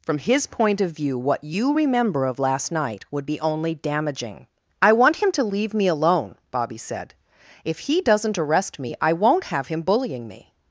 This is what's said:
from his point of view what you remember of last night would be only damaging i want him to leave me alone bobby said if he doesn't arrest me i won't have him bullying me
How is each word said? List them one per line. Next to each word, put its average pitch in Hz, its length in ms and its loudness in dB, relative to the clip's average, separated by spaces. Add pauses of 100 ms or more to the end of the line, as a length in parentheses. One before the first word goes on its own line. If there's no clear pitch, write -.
from 156 140 -2
his 240 300 0
point 208 340 0
of 180 100 0
view 143 280 -2
what 131 260 0
you 214 320 0
remember 240 520 2
of 131 140 -2
last 135 320 0
night 139 400 -4
would 143 140 -4
be 147 140 -4
only 156 360 -2
damaging 147 720 -4 (340)
i 214 120 8
want 247 240 4
him 403 160 2
to 277 100 0
leave 208 300 -2
me 208 140 2
alone 156 480 2 (160)
bobby 117 260 -4
said - 380 -10 (500)
if 165 140 -4
he 330 220 0
doesn't 214 360 2
arrest 160 420 0
me 127 220 -6
i 160 120 2
won't 233 320 2
have 143 240 -4
him 165 120 -4
bullying 160 460 -2
me 107 260 -18 (180)